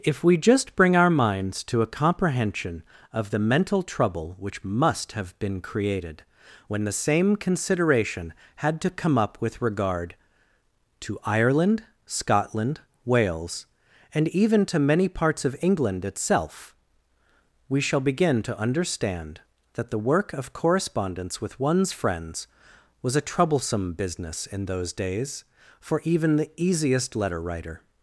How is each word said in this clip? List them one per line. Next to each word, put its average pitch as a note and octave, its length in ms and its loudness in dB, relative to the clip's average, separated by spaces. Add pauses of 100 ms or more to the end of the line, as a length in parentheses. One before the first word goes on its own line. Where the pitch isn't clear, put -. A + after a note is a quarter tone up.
If D3 200 -2
we F3 120 8
just A3+ 400 2
bring F3+ 200 6
our F3 160 6
minds G2 540 0
to A#2 180 2
a A2 40 0
comprehension B2 920 -2 (320)
of A2 160 -4
the G#2+ 100 0
mental E3+ 440 2
trouble F2 560 -2
which G2 240 -8
must A#2 480 0
have F#2+ 260 -8
been G2 240 -4
created F#2+ 640 -4 (460)
when G#2 160 -2
the G2+ 80 -2
same F3 420 2
consideration D#3+ 1000 0 (240)
had D#3 260 -2
to F#3 80 0
come D3 280 2
up G#2 220 0
with A2+ 200 -4
regard F#2+ 540 -2 (840)
to - 240 -8
Ireland, C3+ 580 4 (240)
Scotland, A2 720 0 (260)
Wales, F#2+ 640 0 (480)
and D#3 140 2
even G#3 380 4
to E3+ 120 -2
many D#3 300 4
parts D#3+ 360 -2
of C3 160 0
England B2 440 0
itself, - 680 -2 (960)
we C#3 120 2
shall C#3 200 0
begin C3+ 420 2
to G#2 160 -6
understand G#2+ 840 -4 (320)
that - 180 -6
the G#2+ 80 -2
work C#3+ 340 0
of C#3 200 -10
correspondence G2 880 -2
with - 180 -8
one's F3 320 2
friends E2 560 -4 (560)
was B2+ 140 -2
a D3 40 2
troublesome B2 760 0
business F2 520 -8
in G2 200 -6
those F#2 260 -4
days G#2 500 -6 (380)
for - 240 -4
even D#3+ 320 2
the D3+ 200 0
easiest D3+ 600 0
letter F2 260 -2
writer. E2+ 380 -8 (220)